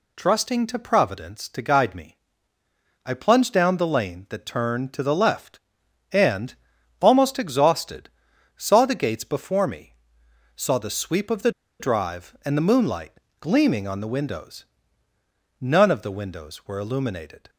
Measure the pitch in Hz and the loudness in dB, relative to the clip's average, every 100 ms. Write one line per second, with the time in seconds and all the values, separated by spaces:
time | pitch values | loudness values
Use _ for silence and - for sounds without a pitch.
0 | _ - 175 214 - 240 226 233 - 220 | _ -4 0 0 0 -2 -2 -6 0 2
1 | 120 95 82 107 - - 117 139 123 87 | 2 -4 -12 -14 -12 -10 2 2 2 -4
2 | - _ _ _ _ _ _ _ _ _ | -16 _ _ _ _ _ _ _ _ _
3 | - 127 - 247 247 190 180 180 170 143 | -8 -4 4 4 4 2 2 2 0 0
4 | 98 87 98 107 - 120 117 120 131 - | -2 -8 -12 -12 -6 -4 -2 -2 -6 -4
5 | 135 156 214 - - - _ _ _ _ | -2 2 0 0 -10 -20 _ _ _ _
6 | _ 190 175 98 120 - _ _ _ _ | _ 2 2 2 -8 -14 _ _ _ _
7 | 190 262 262 262 190 127 151 160 - 69 | 4 6 4 -2 -4 4 4 2 -6 -14
8 | - _ _ _ _ _ - 214 262 208 | -18 _ _ _ _ _ 4 4 4 0
9 | 120 110 - 143 - 190 175 80 - _ | -2 -4 -6 -8 -4 -2 -2 -4 -16 _
10 | _ _ _ _ _ - - 127 123 - | _ _ _ _ _ -10 -2 -2 -2 -8
11 | - 175 208 220 240 - _ _ 127 110 | -4 -4 -2 -2 -2 -4 _ _ 0 0
12 | 90 87 - _ 143 147 170 254 185 87 | 0 -8 -16 _ -4 0 2 2 2 -4
13 | 80 _ _ _ 147 262 294 117 98 98 | -10 _ _ _ -2 2 2 0 -4 -6
14 | 107 131 143 85 76 - _ _ _ _ | -4 -4 -4 -8 -12 -20 _ _ _ _
15 | _ _ _ _ _ _ 127 160 208 123 | _ _ _ _ _ _ 0 4 4 2
16 | 107 98 101 85 78 - - 98 104 131 | -4 -8 -10 -10 -16 -18 -10 -8 -4 -4
17 | 131 90 78 - - | -4 -6 -14 -20 -20